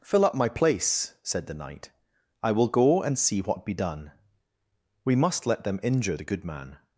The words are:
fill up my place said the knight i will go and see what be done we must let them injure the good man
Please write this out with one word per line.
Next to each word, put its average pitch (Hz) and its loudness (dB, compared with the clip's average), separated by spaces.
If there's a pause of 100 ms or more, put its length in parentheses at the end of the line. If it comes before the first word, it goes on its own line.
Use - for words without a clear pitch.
fill 196 4
up - 0
my 123 2
place - 0 (100)
said 85 -4
the 80 -10
knight 73 -12 (520)
i 113 2
will 110 4
go 135 4
and 135 -2
see 101 0
what - -4
be 104 -4
done 78 -6 (920)
we 131 4
must 160 0
let 113 0
them 98 -2
injure 117 0
the 76 -8
good 90 -4
man 71 -12 (180)